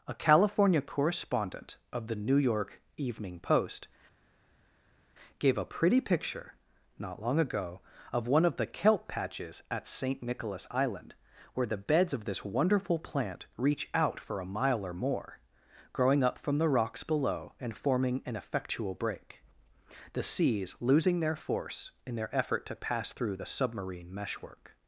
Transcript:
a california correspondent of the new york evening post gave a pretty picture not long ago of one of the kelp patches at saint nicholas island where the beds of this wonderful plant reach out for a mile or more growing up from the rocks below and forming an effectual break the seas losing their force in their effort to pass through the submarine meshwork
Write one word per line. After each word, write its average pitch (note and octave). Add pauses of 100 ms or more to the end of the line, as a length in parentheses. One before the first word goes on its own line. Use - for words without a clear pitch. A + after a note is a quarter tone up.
a B2
california F#3
correspondent - (160)
of A2+
the A2+
new A2
york A2+ (160)
evening G#2
post - (1500)
gave C3
a G2+
pretty G#3+
picture - (460)
not G2
long C3+
ago G2 (320)
of A#2
one D3+
of E3
the A#2
kelp -
patches F#2
at A2+
saint C3
nicholas A#2
island B2 (400)
where B2+
the G#2+
beds D#3
of A2+
this -
wonderful E3
plant A#2+ (100)
reach C#3+
out D#3+
for G2+
a F#2
mile A2+
or F2+
more A#2 (540)
growing C3
up B2
from D3
the D#3+
rocks A#2
below G#2
and A#2+
forming C3
an A#2
effectual G#2
break - (680)
the -
seas A2
losing D#3+
their D#3
force - (120)
in A#2+
their A2
effort B2
to A2+
pass -
through G#2
the F#2+
submarine F#2
meshwork - (100)